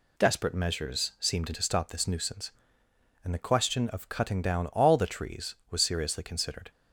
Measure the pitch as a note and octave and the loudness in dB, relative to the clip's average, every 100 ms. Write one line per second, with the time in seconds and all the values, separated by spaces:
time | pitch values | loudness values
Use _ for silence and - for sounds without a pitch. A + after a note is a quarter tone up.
0 | _ _ - - E2+ F2+ E2+ - C#2+ B1+ | _ _ 4 4 0 2 0 0 -4 -2
1 | - _ - F2 E2 D#2+ - F#2 D#2+ - | -4 _ -2 0 -2 -2 0 0 0 -4
2 | - F2 - G2+ - _ _ _ _ _ | -2 -2 -4 -6 -12 _ _ _ _ _
3 | _ _ - F2 - B2 - C3+ A#2+ - | _ _ -4 -4 2 2 2 0 -2 -4
4 | - - A2+ F#2+ F2+ F2 E2+ - C#3+ D#3 | -8 -4 0 0 2 0 0 4 6 6
5 | F#2+ - - - - - _ E2+ - E2+ | 2 -4 -8 -8 -10 -12 _ -2 0 0
6 | D2+ - - E2 - - - _ _ | -2 -4 -6 -6 -6 -8 -16 _ _